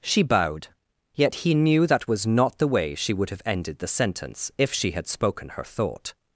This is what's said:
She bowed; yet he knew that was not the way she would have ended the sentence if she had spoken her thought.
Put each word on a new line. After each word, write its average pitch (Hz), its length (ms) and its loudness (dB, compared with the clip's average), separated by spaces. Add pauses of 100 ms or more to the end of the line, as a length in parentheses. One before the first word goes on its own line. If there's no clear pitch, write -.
She - 220 2
bowed; 85 440 2 (480)
yet 143 200 2
he 170 180 0
knew 156 340 4
that 143 200 2
was 107 180 0
not 117 320 2
the 151 100 2
way 85 280 0
she - 180 -2
would 95 160 -2
have 95 160 -10
ended 87 340 -4
the 87 80 -6
sentence - 720 -4
if 135 160 0
she - 180 -2
had 80 160 -6
spoken - 420 -4
her - 140 -10
thought. - 500 -6 (220)